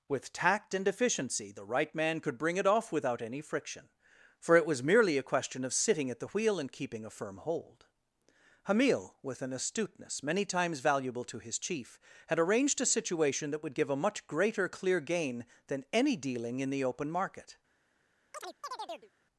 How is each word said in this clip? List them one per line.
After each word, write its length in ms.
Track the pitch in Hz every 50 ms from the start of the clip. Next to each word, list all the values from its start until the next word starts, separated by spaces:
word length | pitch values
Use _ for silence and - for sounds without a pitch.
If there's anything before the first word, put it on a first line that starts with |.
| _
With 260 | _ 143 123 - - -
tact 400 | - 160 175 196 214 - _ 190
and 140 | 190 190
efficiency 640 | 196 185 - 247 240 - - 139 120 - - 107 101
the 140 | 104 110 101
right 280 | 98 117 135 160 156 -
man 260 | 156 156 160 160 156
could 180 | - 156 127
bring 200 | 113 151 165 175
it 100 | 190 196
off 240 | 196 202 226 214 -
without 300 | 170 151 139 131 120 -
any 180 | 120 110 123 143
friction, 500 | 156 - - 147 - - - - - _ _ _ _ _ _ - - - _ _
for 180 | - - 170
it 80 | 170 156
was 180 | 160 151 120 127
merely 340 | 151 190 240 226 185 147
a 60 | 135 123
question 400 | - 156 135 117 - - 135 127
of 100 | 127 -
sitting 360 | - - - 202 160 139 127
at 100 | 120 -
the 80 | 135
wheel 320 | 120 - 202 220 220 202 175
and 120 | 143 127
keeping 340 | - - 147 123 - 110 110
a 40 | 107
firm 280 | - - 123 101 95
hold. 480 | 92 - 151 170 143 - - - _ - _ _ _ _ _ _ _ _ _ _ _ _ _ _ _ _
Hamil, 520 | - 202 220 277 262 165 110 95 - _ _ -
with 180 | 139 123 -
an 120 | 135 131 131
astuteness 680 | 127 - - - 233 214 - _ - - - - -
many 240 | - 147 165 196 202
times 340 | - 190 180 180 170 165 135
valuable 440 | 123 151 143 139 131 127 113 123 120
to 140 | - - 113
his 180 | 98 117 107
chief, 420 | - - - 185 143 113 - - _ _ - - - -
had 120 | - 165 160
arranged 400 | 165 175 214 247 277 277 - -
a 60 | 254
situation 680 | - - 233 - - 180 160 156 143 131 - 156 147
that 120 | 143 151 151
would 120 | 156 127
give 140 | 151 151 131
a 120 | 139 135
much 260 | 160 208 202 - _
greater 420 | - 147 156 196 226 214 - 185 165
clear 300 | - - - 185 185 175
gain 460 | 143 123 170 175 160 131 120 120 113 _ - _ _
than 180 | - 143 135 131 _
any 240 | - - - 302 254
dealing 440 | 151 131 139 123 120 117 117 123 131
in 100 | 135 135
the 140 | 139 139 131
open 260 | 127 123 - 147 147
market. 480 | 165 180 190 175 - - - - - _ _ _ _ _ _ _ _ _ _ _ _ _ _ _ - - - 359 - _ - 554 523 466 427 - 330 - 226 196 _ _ _ _ _